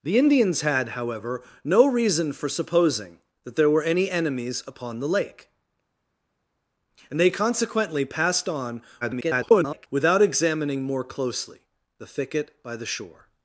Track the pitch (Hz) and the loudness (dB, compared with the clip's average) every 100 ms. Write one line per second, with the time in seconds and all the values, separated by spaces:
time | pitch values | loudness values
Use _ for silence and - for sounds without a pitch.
0 | 151 220 294 277 202 165 151 135 - 123 | 2 4 4 4 4 2 0 0 -2 -6
1 | 120 113 113 123 - - 143 196 277 240 | -6 -6 -8 -8 -10 -12 2 6 6 4
2 | 226 160 156 139 147 - 160 170 170 107 | 0 0 -2 -4 -6 -4 0 2 2 0
3 | 92 85 _ _ - 120 151 151 160 170 | -10 -20 _ _ -8 0 2 2 2 0
4 | 190 180 160 127 120 127 - - 123 117 | 0 -2 -2 -4 -6 -8 -12 -12 -10 -8
5 | 147 196 - - _ _ _ _ _ _ | -4 -2 -4 -10 _ _ _ _ _ _
6 | _ _ _ _ _ _ _ _ _ _ | _ _ _ _ _ _ _ _ _ _
7 | _ 151 180 - 220 233 233 220 196 151 | _ 2 2 4 -2 0 -2 -2 -2 -2
8 | 135 - 170 180 - 151 123 117 - - | -2 0 0 0 -4 -6 -6 -10 -14 -8
9 | 120 123 160 127 120 208 143 147 - 139 | -6 -4 -2 -2 4 4 4 -6 -4 0
10 | 156 190 208 135 165 156 147 139 135 135 | 2 4 4 4 0 0 -2 -2 -2 -4
11 | 127 - 127 113 - - _ _ _ _ | -6 -6 -4 -6 -12 -18 _ _ _ _
12 | 107 - 135 151 147 _ 123 117 117 - | -10 -8 -4 -4 -6 _ -12 -10 -8 -10
13 | 95 - _ _ | -12 -18 _ _